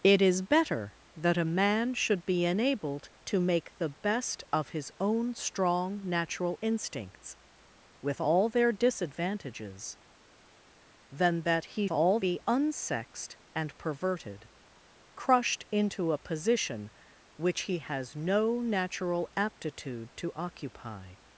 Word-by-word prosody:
It 195 Hz, 0 st, +9 dB
is 185 Hz, -1 st, +5 dB
better 190 Hz, -, +2 dB, 0.2 s
that 175 Hz, +1 st, +2 dB
a 170 Hz, -, +3 dB
man 205 Hz, +8 st, +3 dB
should 210 Hz, -7 st, +1 dB
be 180 Hz, -2 st, +2 dB
enabled 175 Hz, -, 0 dB
to 195 Hz, -, +1 dB
make 180 Hz, -2 st, 0 dB
the 165 Hz, -4 st, -1 dB
best 210 Hz, -, -1 dB
of 155 Hz, -3 st, +1 dB
his 155 Hz, -3 st, -6 dB
own 230 Hz, +5 st, +1 dB
strong 185 Hz, 0 st, 0 dB
natural 175 Hz, 0 st, -1 dB
instincts, 220 Hz, -, -4 dB, 0.7 s
with 140 Hz, +1 st, -3 dB
all 180 Hz, +8 st, +4 dB
their 240 Hz, +1 st, +4 dB
disadvantages, 175 Hz, -, -2 dB, 1.1 s
than 170 Hz, +3 st, +2 dB
that 165 Hz, +2 st, 0 dB
he 205 Hz, -1 st, +2 dB
all 175 Hz, +7 st, +4 dB
be 180 Hz, -3 st, 0 dB
unsexed 295 Hz, +5 st, -1 dB, 0.2 s
and 160 Hz, -2 st, -4 dB
perverted, 145 Hz, -, -4 dB, 0.7 s
crushed 250 Hz, -3 st, +3 dB
into 205 Hz, -6 st, +1 dB
a 150 Hz, -, 0 dB
position 155 Hz, -, -1 dB, 0.4 s
which 175 Hz, +3 st, 0 dB
he 180 Hz, -3 st, -2 dB
has 135 Hz, -3 st, -6 dB
no 210 Hz, +9 st, +2 dB
natural 185 Hz, -5 st, -1 dB
aptitude 145 Hz, -, -4 dB
to 170 Hz, -, -5 dB
occupy. 115 Hz, -, -9 dB
180 Hz, 120 wpm, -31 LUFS, 155-210 Hz, 1.1 s, It